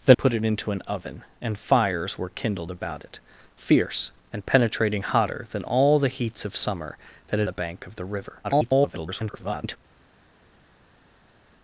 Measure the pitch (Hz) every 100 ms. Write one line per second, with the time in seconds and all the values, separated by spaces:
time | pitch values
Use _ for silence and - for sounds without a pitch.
0 | - 123 131 117 110 107 - 98 - 101
1 | 69 67 - _ 113 107 - 131 104 87
2 | 92 - 92 - 117 95 85 90 87 73
3 | - - _ - - _ - 143 - -
4 | - - _ 107 - 131 117 - 110 104
5 | 95 123 104 - - 104 - 123 143 147
6 | 139 - 117 - 101 - - 95 78 -
7 | - - - 107 104 92 85 85 - 110
8 | 92 101 - - 104 143 127 139 143 -
9 | 82 95 110 - 92 82 - - _ _
10 | _ _ _ _ _ _ _ _ _ _
11 | _ _ _ _ _ _